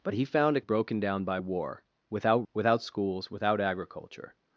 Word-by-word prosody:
But - - -3
he 130 - +1
found 150 +1 +4
a - - 0
broken 110 -1 0
down 100 -1 -1
by 95 0 -2
war, 95 0 -5 0.3
without 110 +2 +2
without 115 +1 +3
schools, 95 -4 -4
without 105 0 +1
agriculture. 95 -2 -5
105 Hz, 170 wpm, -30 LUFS, 95-115 Hz, 0.3 s, found